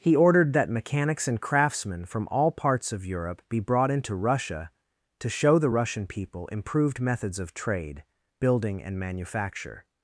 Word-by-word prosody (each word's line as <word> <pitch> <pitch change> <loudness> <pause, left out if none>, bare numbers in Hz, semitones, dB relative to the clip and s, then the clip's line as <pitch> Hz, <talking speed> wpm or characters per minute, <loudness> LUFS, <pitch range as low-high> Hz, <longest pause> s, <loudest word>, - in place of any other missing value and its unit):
He 165 - +6
ordered 175 -4 +7
that - - +4
mechanics 145 +7 -1
and 120 -4 -1
craftsmen 110 -11 +1
from 105 +3 -5
all 150 +5 +4
parts 135 -6 0
of 100 -4 -7
Europe 90 -2 -7
be 115 -1 -1
brought 125 +5 +2
into 130 -7 -2
Russia 95 - -2 0.5
to 120 - -4
show 150 +7 +5
the 150 -3 +3
Russian 115 -3 -1
people 90 -3 -10
improved 130 +5 -1
methods 115 -6 -2
of 90 -4 -8
trade, 80 -8 -5 0.4
building 110 -7 +1
and 95 0 -7
manufacture. 95 +2 -6
115 Hz, 160 wpm, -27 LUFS, 95-135 Hz, 0.5 s, ordered